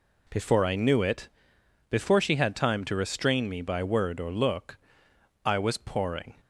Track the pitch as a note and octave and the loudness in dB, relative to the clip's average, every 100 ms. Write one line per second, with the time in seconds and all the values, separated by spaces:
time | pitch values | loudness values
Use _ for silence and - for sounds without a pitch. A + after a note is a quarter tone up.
0 | _ _ _ G#2 - A2 F#2 F#2+ A#2 C3+ | _ _ _ -8 2 4 4 2 2 4
1 | F#2 - - _ _ _ _ _ _ - | 2 -2 -8 _ _ _ _ _ _ -4
2 | - G3+ G3 D3 A#2+ - B2+ G#2 F#2 F#2+ | 4 2 4 0 0 0 0 0 -2 -2
3 | F#2+ - C3+ C3 A2 F2+ F2 F2+ F#2 A2+ | -2 0 2 2 0 -4 -4 -2 0 0
4 | F#2 F2 E2+ F#2 C3 E2+ - - _ _ | 0 -4 -6 0 0 -2 -10 -20 _ _
5 | _ _ _ _ - G2+ G#2 - - A2 | _ _ _ _ -2 0 0 -4 -6 -4
6 | F#2+ E2+ - - | -2 -4 -10 -18